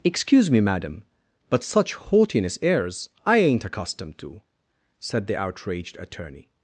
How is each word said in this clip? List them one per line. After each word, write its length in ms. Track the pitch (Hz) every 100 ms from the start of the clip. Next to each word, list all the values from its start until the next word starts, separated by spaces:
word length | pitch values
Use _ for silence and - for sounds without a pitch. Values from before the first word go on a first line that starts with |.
"Excuse 460 | 175 - - 269 190
me, 100 | 117
madam, 440 | 101 92 82 78 _ _ _ _ _
but 140 | 123
such 340 | - 214 -
haughtiness 640 | - - 202 220 120 90 -
airs 480 | 165 160 90 92 - _
I 120 | - 226
ain't 280 | 170 120
accustomed 520 | - - 87 - 80 78
to!" 220 | 71 107 _ _ _ _ _ _
said 280 | - 117 101
the 80 |
outraged 640 | 98 95 - - 90 90 -
attorney. 520 | 90 - 82 65 _ _